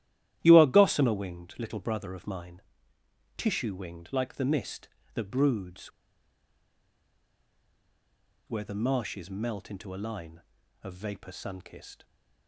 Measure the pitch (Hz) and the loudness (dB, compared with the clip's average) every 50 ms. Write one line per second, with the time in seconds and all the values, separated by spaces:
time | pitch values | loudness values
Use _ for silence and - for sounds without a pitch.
0 | _ _ _ _ _ _ _ _ - 165 165 165 156 135 123 202 202 - - - | _ _ _ _ _ _ _ _ 8 12 12 12 10 10 8 8 6 8 4 2
1 | 139 120 110 98 101 92 87 87 87 - - - 113 - - 104 95 117 110 104 | 2 2 2 0 -4 -6 -8 -10 -14 -14 -8 -8 -8 -6 -6 -6 -4 -4 -6 -4
2 | - 92 92 90 - - 95 90 87 90 87 90 - _ _ _ _ _ _ _ | -6 -8 -10 -8 -6 -6 -6 -6 -8 -12 -18 -20 -20 _ _ _ _ _ _ _
3 | _ _ _ _ _ _ _ - - 220 - - - 110 95 92 95 87 85 85 | _ _ _ _ _ _ _ -4 -4 -4 -2 -2 -6 -6 -6 -6 -10 -10 -10 -12
4 | 85 - - 131 131 127 - - 131 135 156 135 - - - - - _ _ _ | -12 -4 -4 -4 -4 -4 -4 -4 0 0 0 0 -2 -6 -14 -14 -18 _ _ _
5 | _ - - - 104 95 113 131 143 143 123 104 92 90 85 - - - _ _ | _ -10 -8 -8 -8 -4 0 0 2 2 0 -2 -6 -10 -14 -18 -20 -20 _ _
6 | _ _ _ _ _ _ _ _ _ _ _ _ _ _ _ _ _ _ _ _ | _ _ _ _ _ _ _ _ _ _ _ _ _ _ _ _ _ _ _ _
7 | _ _ _ _ _ _ _ _ _ _ _ _ _ _ _ _ _ _ _ _ | _ _ _ _ _ _ _ _ _ _ _ _ _ _ _ _ _ _ _ _
8 | _ _ _ _ _ _ _ _ _ _ 117 107 104 - 101 101 113 131 135 127 | _ _ _ _ _ _ _ _ _ _ -6 -6 -6 -6 -4 -2 -2 0 0 -2
9 | 110 - - 95 85 92 95 101 113 120 110 98 - - 104 92 - 101 92 98 | -4 -6 -10 -10 -10 -8 -6 -6 -4 -4 -4 -6 -8 -10 -12 -10 -10 -10 -8 -6
10 | 104 113 110 95 82 80 82 82 _ _ _ _ _ _ _ _ - 98 90 90 | -6 -6 -6 -8 -10 -12 -16 -20 _ _ _ _ _ _ _ _ -12 -12 -10 -8
11 | 104 107 101 - - 95 - - - 107 92 92 - - - 82 - - - _ | -8 -8 -8 -8 -12 -14 -14 -10 -10 -10 -10 -10 -14 -16 -18 -18 -18 -18 -20 _
12 | - _ _ _ _ _ _ _ _ | -20 _ _ _ _ _ _ _ _